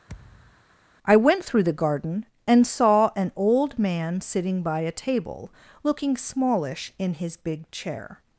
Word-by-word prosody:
I 205 +2 +8
went 310 - +5
through 230 - +2
the 170 -2 +1
garden 160 +6 -3 0.2
and 240 +1 +7
saw 220 -4 +4
an 190 -3 -2
old 240 +7 +1
man 175 -3 -2
sitting 185 -1 -3
by 160 -2 -3
a 165 +1 -3
table, 245 +7 -5 0.3
looking 290 -3 -1
smallish 240 - -2
in 185 -2 -2
his 170 0 -8
big 160 -2 -8
chair. - - -10
195 Hz, 145 wpm, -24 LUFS, 170-245 Hz, 0.3 s, I